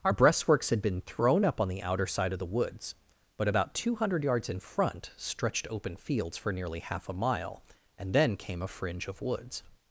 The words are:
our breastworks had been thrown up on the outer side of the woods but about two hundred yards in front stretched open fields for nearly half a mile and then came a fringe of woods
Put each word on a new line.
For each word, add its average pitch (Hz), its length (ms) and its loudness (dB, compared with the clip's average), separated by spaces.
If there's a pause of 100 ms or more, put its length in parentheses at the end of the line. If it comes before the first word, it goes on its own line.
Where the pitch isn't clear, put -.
our 98 100 2
breastworks 143 580 6
had 110 100 2
been 95 200 0
thrown 147 440 2
up 151 160 0
on 98 60 2
the 92 160 -4
outer 92 240 0
side 95 260 0
of 92 60 -4
the 95 60 -2
woods 104 500 -2 (420)
but 107 100 0
about 104 280 2
two 233 220 -2
hundred 190 260 0
yards 123 260 0
in 95 100 -4
front - 560 -2
stretched - 540 -4
open 101 260 -6
fields 101 420 -4
for - 140 -2
nearly 87 280 -4
half - 280 -6
a 95 60 -6
mile 95 480 -2 (380)
and 95 120 -6
then 123 240 4
came 87 280 -6
a 95 40 -4
fringe 90 400 -6
of - 140 -10
woods 120 400 -6 (300)